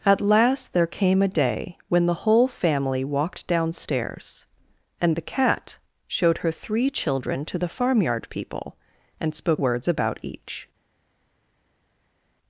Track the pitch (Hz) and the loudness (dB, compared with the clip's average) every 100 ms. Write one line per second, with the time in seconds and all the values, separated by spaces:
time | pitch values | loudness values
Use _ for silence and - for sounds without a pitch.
0 | 202 202 202 214 240 269 - 180 170 - | 4 2 4 4 4 0 -2 0 0 2
1 | 185 190 196 190 127 110 - - _ 175 | 2 4 2 2 0 -2 -8 -12 _ 2
2 | 170 175 220 226 254 - 170 143 135 131 | 2 2 4 4 4 2 0 2 0 -2
3 | 135 139 165 - - 170 165 165 - 135 | -2 -2 -2 -4 -2 0 0 -4 -4 -2
4 | - - - - _ _ _ _ _ _ | -2 -8 -12 -14 _ _ _ _ _ _
5 | 170 160 - - 262 123 - - _ _ | 0 0 -4 -2 0 0 -6 -12 _ _
6 | _ - 170 165 165 160 - 220 262 - | _ 0 2 2 -2 -4 -4 0 0 -2
7 | - 135 127 131 147 170 170 - 254 247 | -2 -2 -2 -4 -4 -4 -4 -2 2 2
8 | 147 117 - - - - - _ _ _ | 2 -2 -4 -8 -6 -8 -8 _ _ _
9 | _ _ 160 - - 156 135 123 127 147 | _ _ -6 -2 -2 0 0 0 -2 -2
10 | 113 - - - - - - _ _ _ | -2 -4 -10 -12 -14 -14 -16 _ _ _
11 | _ _ _ _ _ _ _ _ _ _ | _ _ _ _ _ _ _ _ _ _
12 | _ _ _ _ | _ _ _ _